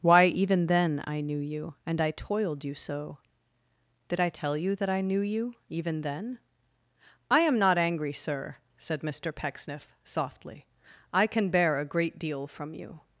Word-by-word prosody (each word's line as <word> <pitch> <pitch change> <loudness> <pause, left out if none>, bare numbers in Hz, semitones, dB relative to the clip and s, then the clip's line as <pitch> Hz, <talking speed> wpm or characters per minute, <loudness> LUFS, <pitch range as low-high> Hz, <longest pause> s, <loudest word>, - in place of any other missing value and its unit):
Why, 175 +1 +10
even 185 0 +3
then 170 -4 +3
I 150 0 -3
knew 150 0 -3
you, 150 +1 -6
and 165 0 -1
I 155 -1 +2
toiled 165 -5 -3
you 140 - -4
so. 145 0 -7 0.9
Did 175 - -2
I 175 -1 +4
tell 150 -2 -3
you 190 +5 0
that 195 -1 -2
I 190 0 +1
knew 190 +1 +1
you, 225 +4 -2
even 165 -1 -3
then?' 190 - -5 0.9
'I 305 - +8
am 300 -8 +4
not 190 -3 +6
angry, 170 -4 +1
sir,' 145 -1 -4 0.2
said 155 -3 -4
Mister 150 +1 -4
Pecksniff, 145 -1 -8
softly. - - -6 0.5
'I 190 +4 +6
can 215 -4 0
bear 170 -5 +4
a 145 - -2
great 170 +3 -1
deal 145 -4 -5
from 145 +1 -10
you. 160 0 -13
165 Hz, 175 wpm, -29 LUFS, 150-190 Hz, 0.9 s, Why